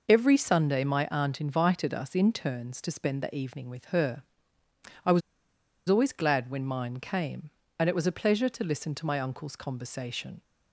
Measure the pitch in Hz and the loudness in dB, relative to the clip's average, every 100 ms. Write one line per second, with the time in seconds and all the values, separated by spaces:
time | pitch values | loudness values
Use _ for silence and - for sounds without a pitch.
0 | - 226 254 277 - 170 151 135 139 139 | 6 6 8 4 6 2 4 2 2 0
1 | 151 151 139 135 147 151 175 175 156 113 | 0 0 -2 -2 -2 2 2 2 -2 -4
2 | 131 180 202 - 147 123 120 127 - - | -4 2 2 2 -4 -4 -8 -8 -10 -4
3 | 147 135 - 143 131 135 123 123 - 180 | -4 -2 -4 -4 -6 -8 -12 -14 -2 0
4 | 143 120 _ _ _ _ _ _ - - | 0 -4 _ _ _ _ _ _ -20 -4
5 | - 175 - _ _ _ _ _ - 202 | 2 2 2 _ _ _ _ _ 2 2
6 | 262 - 156 139 123 135 135 131 120 127 | 2 0 2 2 0 -6 -4 -4 -4 -8
7 | - 190 151 127 151 _ _ - 165 180 | -4 -4 -4 -8 -14 _ _ 0 0 2
8 | 165 - 214 208 254 - 185 147 160 143 | -2 0 2 2 0 -2 -4 -2 -4 -4
9 | 160 143 131 127 147 - 143 127 120 - | -2 -2 -4 -6 -12 -10 -8 -8 -8 -8
10 | 123 - - 170 _ _ _ | -8 -8 -10 -14 _ _ _